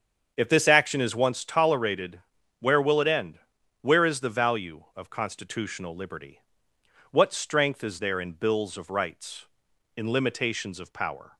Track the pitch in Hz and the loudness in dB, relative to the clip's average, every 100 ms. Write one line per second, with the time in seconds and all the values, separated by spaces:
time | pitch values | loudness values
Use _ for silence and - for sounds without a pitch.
0 | _ _ _ - 117 160 156 151 - 143 | _ _ _ -4 4 4 8 6 6 -2
1 | 120 110 127 120 - - 160 139 113 95 | -2 2 0 0 -2 2 2 2 -2 -4
2 | 92 87 _ _ _ _ 120 147 139 151 | -8 -12 _ _ _ _ 2 2 4 2
3 | 147 156 90 - _ _ _ _ 120 165 | 2 -2 -4 -16 _ _ _ _ 2 4
4 | 170 139 127 110 120 117 87 78 _ - | 4 0 -4 0 0 0 -6 -14 _ -18
5 | 92 - 104 - 95 - 104 - 90 85 | -12 -8 -8 -8 -10 -8 -6 -8 -10 -10
6 | 95 78 71 - _ _ _ _ _ _ | -12 -12 -16 -20 _ _ _ _ _ _
7 | _ 139 190 - - 151 143 135 110 87 | _ 4 4 2 -2 2 2 -2 -8 -4
8 | 104 92 90 80 113 107 101 98 85 98 | -4 -2 -6 -2 0 0 -2 -8 -6 -4
9 | 87 - - - - _ _ _ _ - | -4 -8 -16 -16 -20 _ _ _ _ -8
10 | 110 131 131 - 120 110 101 87 90 - | -2 0 -2 -2 -4 -4 -8 -12 -14 -8
11 | 85 69 - | -8 -8 -16